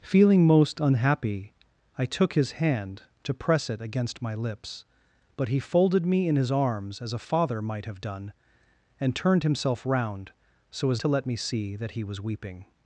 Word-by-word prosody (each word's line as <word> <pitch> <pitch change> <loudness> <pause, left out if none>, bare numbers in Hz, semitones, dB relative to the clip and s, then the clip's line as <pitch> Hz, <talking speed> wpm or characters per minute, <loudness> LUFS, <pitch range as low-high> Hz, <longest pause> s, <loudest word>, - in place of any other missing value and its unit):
Feeling 195 -3 +7
most 155 -1 +6
unhappy, 130 -7 +1 0.4
I 130 - 0
took 185 +8 +1
his 145 -5 +1
hand 115 -11 -2 0.2
to 140 - -3
press 160 -1 +1
it 115 -2 -5
against 115 +2 -5
my 115 -2 -5
lips, 110 -1 -8 0.5
but - - -2
he 135 +2 +1
folded 180 +5 +3
me 185 0 +2
in 155 - +2
his 135 -2 +1
arms 115 -8 -2
as 120 -1 -7
a 120 - -4
father 160 -6 -1
might 110 -1 -6
have 105 -4 -11
done, 100 -1 -9 0.7
and 130 -3 -1
turned 185 -2 +3
himself 135 -6 -1
round 110 -8 -2 0.4
so 135 - -2
as 120 -3 0
to 155 - 0
let 140 -2 0
me 120 -2 -3
see 105 -2 -4
that 115 +1 -7
he 115 - -6
was 100 -1 -8
weeping. 100 -3 -9
125 Hz, 185 wpm, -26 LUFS, 110-150 Hz, 0.7 s, Feeling